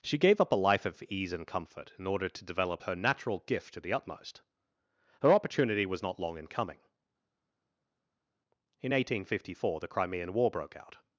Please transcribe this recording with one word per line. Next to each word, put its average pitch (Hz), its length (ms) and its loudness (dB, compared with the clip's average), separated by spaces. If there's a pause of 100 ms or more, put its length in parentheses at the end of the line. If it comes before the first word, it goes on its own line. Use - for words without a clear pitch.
She - 140 -2
gave 190 240 6
up 170 100 4
a 104 100 4
life 98 240 4
of 92 180 -6
ease 95 280 -4
and 82 140 -6
comfort - 520 -8
in 92 100 -6
order 95 200 -2
to - 180 -10
develop 90 380 -2
her 92 140 -4
natural 104 520 -2
gift - 260 -4
to - 80 -12
the 87 120 -6
utmost. - 480 -10 (800)
Her 147 120 8
opportunity 113 520 2
was 92 180 -4
not 92 160 -4
long 82 180 -4
in 78 100 -12
coming. 90 320 -4 (2000)
In 131 140 -2
eighteen 123 320 0
fifty - 300 -4
four 82 240 -2
the 85 80 -6
Crimean 90 460 -4
War 117 180 2
broke 76 240 -8
out. - 240 -18 (200)